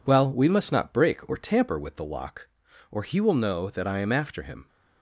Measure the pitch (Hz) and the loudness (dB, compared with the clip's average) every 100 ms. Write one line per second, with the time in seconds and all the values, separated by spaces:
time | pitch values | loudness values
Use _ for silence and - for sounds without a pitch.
0 | - 135 135 123 147 202 - 135 - - | 4 4 4 4 4 4 2 -2 0 2
1 | 160 - - - - 220 247 76 73 - | 2 0 -6 -8 0 0 0 -4 -6 -8
2 | 76 71 67 - - _ _ - _ 107 | -8 -6 -8 -14 -20 _ _ -20 _ -8
3 | 107 185 220 151 107 87 95 92 95 98 | -2 0 2 2 0 -2 -4 -4 -2 -2
4 | 101 131 147 - - - - _ _ _ | 0 -2 -4 -10 -12 -14 -18 _ _ _